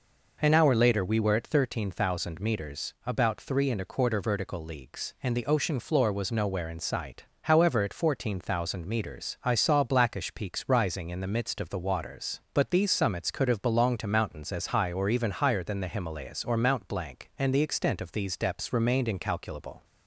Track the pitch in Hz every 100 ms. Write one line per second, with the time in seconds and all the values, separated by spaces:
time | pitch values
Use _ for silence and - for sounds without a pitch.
0 | _ _ _ _ 151 156 151 117 120 107
1 | 92 110 107 107 - 151 131 117 101 -
2 | 95 90 87 82 107 110 76 71 - _
3 | - 120 117 104 - 135 143 107 95 -
4 | 123 107 110 101 95 90 80 76 65 -
5 | - _ 127 120 120 151 - 135 - 151
6 | 117 101 95 113 104 92 82 82 - 87
7 | 73 - - _ - 160 170 123 101 -
8 | 160 139 110 95 - 90 85 92 85 113
9 | 85 65 - - 127 120 - 147 127 127
10 | 120 95 - - 98 - - 127 98 95
11 | 85 90 95 110 117 - 87 98 90 92
12 | - - - - _ - 135 180 202 -
13 | 135 90 - - 127 113 123 113 123 120
14 | 104 110 110 80 - 87 - 120 90 90
15 | 98 117 110 92 139 107 85 101 92 110
16 | 85 78 69 - - 113 123 131 - 98
17 | 76 - - - 135 135 151 - 170 98
18 | 90 110 98 - 98 - - 120 117 131
19 | 113 95 104 87 - 76 67 - _ _